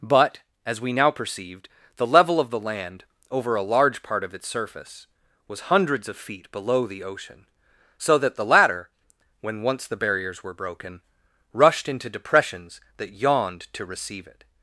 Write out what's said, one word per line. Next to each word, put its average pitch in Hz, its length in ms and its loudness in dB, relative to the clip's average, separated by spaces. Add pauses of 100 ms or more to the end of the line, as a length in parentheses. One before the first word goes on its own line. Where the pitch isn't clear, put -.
But, 131 380 4 (260)
as 113 160 -6
we 123 120 -4
now 139 180 4
perceived, 95 580 -12 (280)
the 120 100 0
level 165 320 6
of 127 100 -2
the 117 100 -4
land 98 460 -8 (240)
over 120 260 -2
a 104 60 0
large 120 420 2
part 101 200 -4
of 95 100 -10
its 95 140 -14
surface - 600 -10 (400)
was - 240 -8
hundreds 147 400 2
of 101 80 -12
feet 95 340 -16
below 120 360 -2
the 95 160 -12
ocean, - 440 -14 (500)
so 151 220 4
that 131 180 0
the 104 80 -4
latter, 117 460 4 (500)
when 107 220 -6
once 127 240 -2
the 113 100 -8
barriers 95 460 -4
were 92 120 -12
broken, 90 460 -12 (520)
rushed 151 360 4
into 123 200 -8
depressions 90 720 0 (160)
that 104 160 -10
yawned 104 600 -2
to 101 120 -10
receive 90 420 -12
it. - 180 -20 (180)